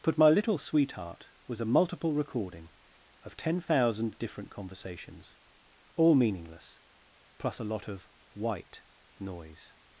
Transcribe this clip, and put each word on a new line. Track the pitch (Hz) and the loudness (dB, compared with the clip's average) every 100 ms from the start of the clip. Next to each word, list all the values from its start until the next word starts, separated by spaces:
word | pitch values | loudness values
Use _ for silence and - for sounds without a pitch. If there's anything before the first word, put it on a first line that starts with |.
But | - 147 | 0 6
my | 156 | 6
little | 165 226 175 | 6 4 -2
sweetheart | - 151 135 - 87 85 - - | 2 2 2 -2 -10 -12 -18 -20
was | - 113 | -10 -4
a | |
multiple | 113 135 175 156 165 | 2 4 2 -2 -2
recording | 147 143 120 92 85 80 - - - _ _ | -2 -2 -4 -6 -8 -18 -20 -20 -20 _ _
of | - - | -16 -6
ten | 160 175 | -4 -2
thousand | - 147 120 107 113 - | 2 4 4 2 -4 -4
different | 113 - 107 | -8 -8 -12
conversations, | - 95 92 95 87 - 82 - - _ - _ - - | -10 -10 -10 -10 -10 -12 -18 -20 -20 _ -20 _ -20 -10
all | - 165 | 2 6
meaningless, | 143 117 92 82 82 - - _ _ _ _ _ _ | 6 4 0 -8 -16 -18 -20 _ _ _ _ _ _
plus | 127 - | -6 -4
a | |
lot | 107 107 - | -6 -6 -6
of | 98 - _ - | -12 -14 _ -20
"white" | 101 113 92 - - - _ _ - | -6 -4 -4 -10 -20 -20 _ _ -12
noise. | 98 87 80 78 - - _ _ | -10 -10 -14 -18 -20 -20 _ _